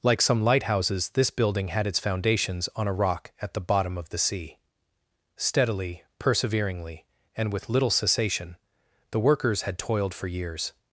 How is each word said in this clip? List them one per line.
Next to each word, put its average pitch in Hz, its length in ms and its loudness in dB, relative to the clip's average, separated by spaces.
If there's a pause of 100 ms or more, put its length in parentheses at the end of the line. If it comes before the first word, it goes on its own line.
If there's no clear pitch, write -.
Like 120 180 4
some 113 220 4
lighthouses 107 680 2
this 131 200 2
building 101 380 0
had 101 180 -2
its 101 140 -2
foundations 92 760 0
on 107 120 -2
a 98 60 0
rock 92 380 0 (100)
at - 120 -8
the 104 80 -2
bottom 92 360 0
of 82 120 -8
the 85 80 -6
sea. 85 400 -4 (760)
Steadily, 95 680 0 (160)
perseveringly, 98 880 -2 (300)
and 110 160 -2
with 98 180 -4
little 123 220 2
cessation, 98 640 -2 (560)
the 113 80 0
workers 120 440 2
had 92 140 -4
toiled 101 360 -2
for - 140 -6
years. 87 460 -6 (200)